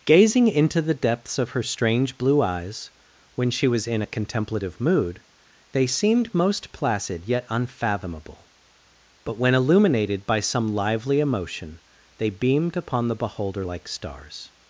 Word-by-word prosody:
Gazing 220 +9 +7
into 160 -3 +3
the 160 0 0
depths 120 -2 -2
of 125 -2 -1
her 125 - -2
strange 125 +4 0
blue 140 +3 +3
eyes, 90 +2 -4 0.5
when 125 0 0
she 125 +2 +1
was 120 -3 0
in 115 -2 -2
a 105 - -3
contemplative 105 -3 -5
mood, 125 - 0 0.5
they 135 -1 +2
seemed 220 - +2
most 190 +4 0
placid 100 - -3
yet 125 +1 -1
unfathomable; 105 -8 -5 0.8
but - - -7
when 125 +1 +4
illuminated 130 - +3
by 110 -2 +1
some 110 +1 0
lively 110 +7 0
emotion, 90 - -4 0.4
they 110 -1 -1
beamed 135 - 0
upon 125 -8 -2
the 115 - -2
beholder 100 -4 -5
like 90 -1 -9
stars. - - -10
120 Hz, 145 wpm, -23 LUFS, 105-140 Hz, 0.8 s, Gazing